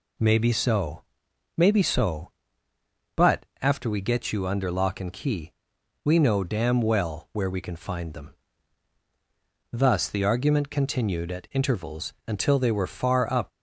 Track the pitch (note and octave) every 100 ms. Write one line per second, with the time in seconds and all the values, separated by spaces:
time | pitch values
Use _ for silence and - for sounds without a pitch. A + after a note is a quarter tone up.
0 | _ _ A2 A2 A#2 A#2+ - G#2+ D#2+ D2+
1 | _ _ _ _ _ - F3+ G#3 F3+ -
2 | G2+ D#2 E2 _ _ _ _ _ _ _
3 | _ - E3+ F#2 - _ C#3 C#3 B2 G#2
4 | G2+ A#2+ - G#2 F#2 G2 F#2 F2+ F#2+ -
5 | F#2 - C#3 F#2+ D#2 _ _ _ _ _
6 | C#3+ E3 C#3 G2+ F2+ G#2+ A#2+ B2 A2 G#2+
7 | E2+ D2+ - G#2+ F#2+ F#2 - E2+ - F2
8 | E2 D#2+ D2 - _ _ _ _ _ _
9 | _ _ _ _ _ _ _ A#2 C3 G2+
10 | - G#2 G2 A#2+ D3 D3 C#3+ D3 C3+ B2+
11 | A2 E2+ E2+ F2+ - C3+ C3+ G#2+ D#2 D#2
12 | - _ - G#2 - C#3 B2 G#2 F#2 -
13 | B2+ B2+ B2+ B2+ G#2 _